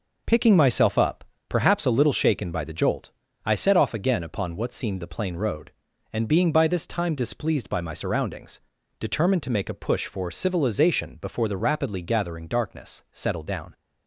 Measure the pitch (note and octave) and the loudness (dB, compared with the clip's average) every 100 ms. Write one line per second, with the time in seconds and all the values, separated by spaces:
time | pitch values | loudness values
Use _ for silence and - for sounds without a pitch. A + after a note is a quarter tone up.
0 | _ _ - A#3 A3+ F#3 C#3 - A2 - | _ _ 0 4 6 6 6 4 4 4
1 | D#2+ - - _ _ A#2+ C3 G3+ C3+ A#2 | 0 -2 -20 _ _ 0 2 2 2 4
2 | D3 B2 B2 G#2 F#2 E2+ D2+ D#2+ C3+ D2+ | 2 4 2 2 -2 -4 -4 0 0 0
3 | - _ _ _ - G#2+ G3 F#3 C#3+ G#2+ | -8 _ _ _ -2 2 4 4 2 0
4 | A2+ G#2+ D#2+ - F2 E2+ A#2 - A2+ F#2 | 0 -2 -2 -4 -4 -4 -4 -2 -2 -4
5 | F2 - G2 E2+ G#2 D#2 D2 _ _ _ | -6 -4 -4 -2 -4 -4 -10 _ _ _
6 | _ A2 A2+ D#3+ F3 D#3+ D#3+ E3+ - - | _ -4 0 2 4 2 2 0 -2 -4
7 | F3 C#3+ A#2+ - D#3 D3+ G#2+ F#2+ E2+ D#2 | -2 -2 -2 -2 -2 -2 -2 -4 -4 -4
8 | F#2 A#2 A#2 D2+ G#1+ - _ _ _ _ | -2 -2 -2 -8 -12 -14 _ _ _ _
9 | A2 - F3 F#3 - G#2+ F#2+ - - G#2+ | -6 0 2 2 0 -2 -2 -6 -2 -2
10 | - F#2+ F2+ - F3+ F3 C3+ G#2+ E3+ - | -2 -4 -4 0 0 2 0 2 2 2
11 | D#2 - G2 - A2 F#2+ A2+ D3+ B2 G2 | -6 -10 -8 -2 -2 0 -2 -2 -2 -4
12 | F2 A2+ F2+ E2 E2 A#2+ A2+ - - - | 0 0 0 -6 -4 -2 -2 -8 -10 -10
13 | _ - A2+ F2 D#2+ F2+ F2 - _ _ | _ -4 -4 -2 -4 -6 -8 -18 _ _